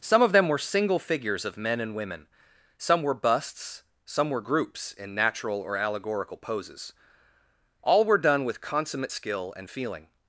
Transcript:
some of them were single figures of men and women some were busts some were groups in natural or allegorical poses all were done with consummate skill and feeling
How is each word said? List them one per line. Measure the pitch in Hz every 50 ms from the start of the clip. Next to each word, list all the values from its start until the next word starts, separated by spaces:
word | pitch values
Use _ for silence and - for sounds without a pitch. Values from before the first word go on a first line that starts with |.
some | - - 220 226 247
of | 214
them | 180 196 190
were | 160 147
single | 139 - - - 202 208 196 190
figures | 170 - - 165 139 123 107 101 90 -
of | 104 85
men | 104 107 113 117 117
and | 113 110 107
women | 107 107 95 87 78 76 _ _ _ _ _ _ _ _ _ _ _
some | - - 170 170 151
were | 143 131
busts | 113 - 117 117 139 151 - - - - - - - _ _ _ _ _
some | - - - 147 151
were | 139 120
groups | 104 113 139 160 123 101 _ - - - -
in | - 101 101 98
natural | 107 110 113 - - - 113 104 101
or | 87 90 101
allegorical | 98 104 107 104 104 98 107 107 101 92 - 92
poses | _ - - 113 104 90 - 73 - - - _ _ _ _ _ _ _ _ _ _ _ _ _ _ _ _ _ _
all | - - 170 208 220
were | 208 214
done | 185 147 156 143 143 135
with | 120 110 -
consummate | - - 147 147 156 - - 139 131 -
skill | - - - 110 104 95 92 92 98
and | 92 95 -
feeling | - 131 127 113 92 78 80 _ _ _ _